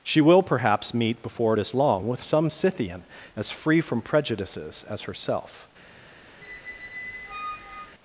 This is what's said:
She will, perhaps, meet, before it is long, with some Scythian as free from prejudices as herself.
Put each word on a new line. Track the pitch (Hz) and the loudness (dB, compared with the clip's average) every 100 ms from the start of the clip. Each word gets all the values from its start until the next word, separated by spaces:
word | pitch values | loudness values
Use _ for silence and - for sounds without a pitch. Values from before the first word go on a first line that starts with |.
She | - 156 | 4 6
will, | 151 180 | 8 8
perhaps, | 185 131 117 104 - | 6 2 4 2 0
meet, | 120 113 117 | 0 0 0
before | 113 - 113 | -8 0 2
it | 110 | 2
is | 98 | 2
long, | 123 143 98 104 | 2 2 2 -2
with | 127 | -6
some | - 156 160 | 0 0 2
Scythian | - - - 98 87 - - - | 0 0 0 -6 -6 -16 -20 -14
as | - - | -8 -6
free | - 156 160 | -4 2 2
from | - 120 | 2 -4
prejudices | - 151 139 107 95 - 76 - - | 0 0 0 -4 -4 -8 -12 -14 -10
as | 104 | -8
herself. | - 95 - 107 - - - - - - - - - - 988 1017 988 1017 988 988 1017 1017 1017 1077 1077 1077 1077 1077 1077 - | -8 -8 -4 -4 -6 -20 -20 -20 -20 -20 -20 -20 -20 -20 -16 -16 -16 -16 -14 -12 -12 -12 -12 -10 -8 -10 -14 -16 -16 -18